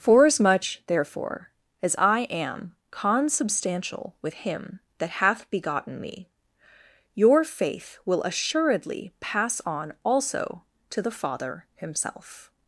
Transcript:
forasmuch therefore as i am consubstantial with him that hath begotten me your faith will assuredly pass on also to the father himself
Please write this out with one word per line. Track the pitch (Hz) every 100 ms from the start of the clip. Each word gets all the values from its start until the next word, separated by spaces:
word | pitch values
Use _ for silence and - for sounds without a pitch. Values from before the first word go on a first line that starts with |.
forasmuch | - 226 302 277 196 190 - - -
therefore | 170 147 - - - - _ _ _
as | 180
i | - 190 226
am | 240 170 139 - 170 _ _
consubstantial | - 202 240 294 - 214 - 185 180 - - - _
with | 156
him | - 202 160 - 190 _ _
that | 165
hath | - 190 226 -
begotten | 196 165 147 - 131
me | - - 180 _ _ _ _ - _ _ _
your | - 220 294
faith | 311 - 165 - - -
will | - 180
assuredly | 170 - - 311 320 214 - - 196 _
pass | - 208 233 - -
on | 151 156 -
also | - 269 262 - - 175 _ _ _
to | -
the | 233
father | 226 143 127 131 175 _
himself | _ 160 151 - - - - - _